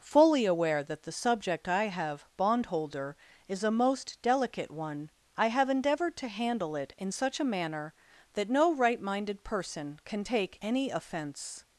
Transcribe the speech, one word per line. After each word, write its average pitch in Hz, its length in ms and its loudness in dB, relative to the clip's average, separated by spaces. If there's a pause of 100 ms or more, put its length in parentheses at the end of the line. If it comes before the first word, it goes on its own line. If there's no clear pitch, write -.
Fully 294 460 6
aware 165 360 2
that 151 200 -6
the - 80 -8
subject 202 560 -2
I 185 160 2
have 170 420 -4 (120)
bondholder 156 800 -2 (320)
is 190 160 -4
a 214 60 2
most 254 500 0
delicate 247 500 -2
one, 151 400 -8 (260)
I 214 100 2
have 254 220 2
endeavored 285 500 0
to 262 100 -8
handle 202 480 -2
it 139 200 -4
in 190 140 -6
such 262 320 -4
a 269 100 0
manner 156 440 -4 (400)
that 208 160 -4
no 311 240 4
right 240 260 2
minded 202 420 -4
person 151 600 -6
can 208 180 -6
take 202 400 -2
any 254 300 -2
offense. - 760 -8 (140)